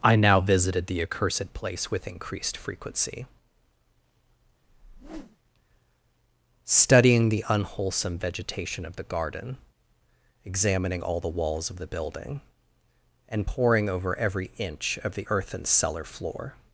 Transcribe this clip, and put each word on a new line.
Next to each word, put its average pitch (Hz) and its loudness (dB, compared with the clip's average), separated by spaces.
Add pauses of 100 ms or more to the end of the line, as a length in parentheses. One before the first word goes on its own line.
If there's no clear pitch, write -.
I 110 8
now 104 8
visited 92 2
the 85 -2
accursed - -4
place - -6
with 98 -4
increased - -8
frequency; - -6 (3500)
studying 120 6
the 104 0
unwholesome 95 -2
vegetation 90 -6
of 85 -12
the - -8
garden, 87 -6 (880)
examining 92 0
all 85 -2
the 85 -4
walls 80 -2
of 92 -10
the 82 -8
building, 85 -6 (880)
and 107 -2
poring 117 4
over 92 -2
every 98 -2
inch 85 -4
of 101 -4
the - -6
earthen 95 -2
cellar 78 0
floor. - -8 (200)